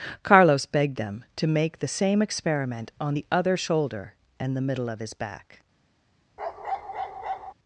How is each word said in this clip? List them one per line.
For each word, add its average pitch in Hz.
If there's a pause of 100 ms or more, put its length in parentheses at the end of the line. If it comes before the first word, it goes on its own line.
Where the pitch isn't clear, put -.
(240)
Carlos 175
begged 143
them 107 (120)
to 156
make 156
the 143
same 202
experiment 135
on 147
the 143
other 180
shoulder 123 (260)
and 131
the 131
middle 127
of 110
his 110
back. - (2000)